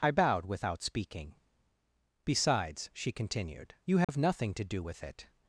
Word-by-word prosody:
I 150 - +6
bowed 95 -10 +4
without 95 -3 -3
speaking. 75 -2 -5 0.9
"Besides," - - +2
she - - -3
continued, 90 -10 -5
"you 185 +1 +5
have 150 -5 +3
nothing 145 - +2
to 110 - -4
do 95 -2 -5
with 85 -1 -9
it. - - -12
100 Hz, 155 wpm, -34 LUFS, -, 0.9 s, I